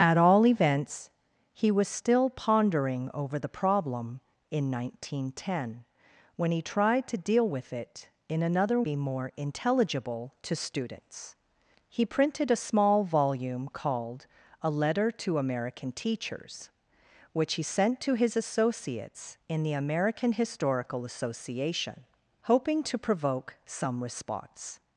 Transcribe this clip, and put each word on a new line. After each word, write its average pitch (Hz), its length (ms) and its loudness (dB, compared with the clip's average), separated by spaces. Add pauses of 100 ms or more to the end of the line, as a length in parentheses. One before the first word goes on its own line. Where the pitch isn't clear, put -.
At 165 160 6
all 190 300 8
events, 151 640 2 (420)
he - 160 0
was 202 180 2
still 254 440 2
pondering 147 800 2
over 143 240 -4
the 143 180 -6
problem 135 640 -2 (300)
in 143 220 0
nineteen 131 600 -6
ten, 123 520 -6 (520)
when 170 140 0
he 165 140 0
tried 226 460 0
to 190 140 -6
deal 226 240 2
with 143 240 -4
it - 380 -10 (180)
in 160 140 -2
another 190 400 2
be 147 140 -2
more 131 400 -4
intelligible 143 1040 -2
to - 140 -4
students. - 800 -8 (520)
He - 240 0
printed 277 380 2
a 233 160 2
small 208 380 4
volume 139 680 0
called 123 540 -4 (360)
"A 160 80 0
Letter 160 420 2
to 170 260 -2
American 127 540 -4
Teachers," - 800 -6 (600)
which 160 220 0
he 165 80 -2
sent 220 380 0
to 269 140 0
his 226 220 2
associates 220 1000 -2 (100)
in 160 140 0
the 151 160 0
American 180 540 0
Historical 135 720 -2
Association, 123 960 -6 (460)
hoping 277 360 2
to - 160 -4
provoke 147 560 -2 (100)
some 123 380 -4
response. - 800 -10 (160)